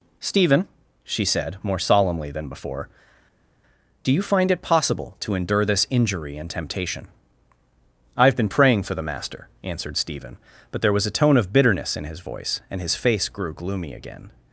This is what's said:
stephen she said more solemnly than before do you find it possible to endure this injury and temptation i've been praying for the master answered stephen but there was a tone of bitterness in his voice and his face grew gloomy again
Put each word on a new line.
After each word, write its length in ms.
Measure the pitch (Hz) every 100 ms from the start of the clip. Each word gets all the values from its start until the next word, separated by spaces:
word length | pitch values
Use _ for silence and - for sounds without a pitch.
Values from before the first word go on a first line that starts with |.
| _ _
stephen 480 | - 196 175 139 202 _ _ _
she 220 | - -
said 320 | 98 - 73 92
more 160 | 104 95
solemnly 520 | - 101 95 82 73
than 180 | 73 73
before 400 | 65 - 67 73 _ _ _ _ _ _ _ _ _ _ _
do 80 | -
you 100 | 147
find 280 | 202 196 185
it 120 | 180
possible 540 | - 160 - 107 73 -
to 160 | - 95
endure 300 | 90 104 104
this 220 | 101 -
injury 480 | 127 113 92 76 71
and 120 | 85
temptation 580 | 87 76 98 87 - - _ _ _ _ _ _ _ _ _ _ -
i've 200 | 131 127
been 140 | 107
praying 320 | - 135 110
for 120 | 92 85
the 60 |
master 460 | 78 69 - - - _
answered 360 | 92 85 78 76
stephen 400 | - 73 62 - _ - _
but 100 | 113
there 120 | 107
was 120 | 101 101
a 140 | -
tone 180 | 151 135
of 140 | 92
bitterness 440 | 120 131 90 - 90
in 80 |
his 160 | 78 78
voice 420 | - 55 - - _
and 140 | 95
his 140 | 87 -
face 320 | 123 107 -
grew 260 | - 87
gloomy 400 | 76 87 98 80
again 380 | 57 55 50 73 - _